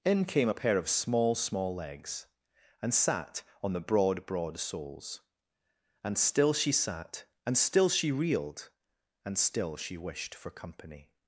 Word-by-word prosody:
In 195 +1 +3
came 145 -10 +2
a 110 - +2
pair - - +1
of - - -2
small 115 -1 +2
small 95 -5 -2
legs, 75 -5 -9 0.5
and - - -2
sat - - +2 0.2
on 100 -1 -3
the 90 - -4
broad 95 -1 +1
broad 85 -4 -5
soles; 70 -4 -7 0.8
And 105 -1 -4
still 145 +1 +5
she 150 -1 +1
sat, 100 - -1 0.2
and 125 +1 +1
still 190 +7 +6
she 160 - +2
reeled, 135 - -2 0.5
and 100 -1 -6
still 80 -4 +1
she 90 - -8
wished 90 +2 -8
for - - -12
company. 75 -1 -17
100 Hz, 155 wpm, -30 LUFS, 85-135 Hz, 0.8 s, still